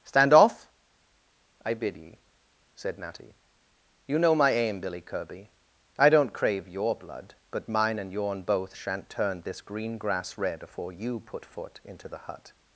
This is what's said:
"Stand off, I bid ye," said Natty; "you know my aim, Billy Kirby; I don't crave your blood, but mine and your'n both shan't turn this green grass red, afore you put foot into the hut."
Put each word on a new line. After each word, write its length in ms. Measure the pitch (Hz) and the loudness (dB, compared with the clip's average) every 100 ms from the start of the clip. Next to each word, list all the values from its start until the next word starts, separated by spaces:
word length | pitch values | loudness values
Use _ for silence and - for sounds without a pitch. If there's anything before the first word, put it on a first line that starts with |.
"Stand 300 | - 139 139 | 2 4 10
off, 340 | 151 226 - - _ _ _ _ _ _ _ _ _ | 10 10 4 -20 _ _ _ _ _ _ _ _ _
I 120 | 110 | -6
bid 200 | 113 110 | -2 -4
ye," 240 | 82 80 - _ _ _ _ _ | -6 -18 -20 _ _ _ _ _
said 240 | - 98 90 | -8 -6 -6
Natty; 380 | 87 - 110 - _ _ _ _ _ _ - | -12 -14 -20 -20 _ _ _ _ _ _ -4
"you 100 | 151 | 2
know 160 | 170 | 2
my 160 | 156 139 | 4 4
aim, 300 | 120 113 98 | 4 0 -2
Billy 180 | 92 87 | -6 -8
Kirby; 500 | - 90 82 87 104 _ _ _ _ - | -8 -8 -8 -14 -18 _ _ _ _ 4
I 100 | 147 | 6
don't 240 | 151 131 | 6 2
crave 340 | - 120 98 90 | -2 -2 -2 -6
your 280 | 92 110 | -4 -4
blood, 400 | 107 80 65 92 - _ | -4 -8 -14 -14 -20 _
but 180 | 113 - | -10 -2
mine 300 | 110 110 110 | 0 0 -2
and 120 | 95 | -6
your'n 300 | 98 101 95 | -6 -4 -6
both 300 | 92 98 95 | -2 -2 -2
shan't 340 | - - 95 - | -10 -8 -8 -8
turn 320 | - 104 90 | -4 -4 -4
this 200 | 90 92 | -8 -10
green 380 | - 107 110 113 | -10 -8 -6 -6
grass 380 | 107 92 92 - | -4 -4 -6 -4
red, 240 | 95 82 | -4 -4
afore 280 | - - 90 | -12 -10 -10
you 280 | 90 117 117 | -8 -8 -8
put 260 | 110 - | -8 -14
foot 340 | - - 82 - | -12 -12 -12 -14
into 240 | - 90 - | -18 -16 -14
the 80 | 80 | -14
hut." 360 | - 78 - _ _ | -14 -16 -18 _ _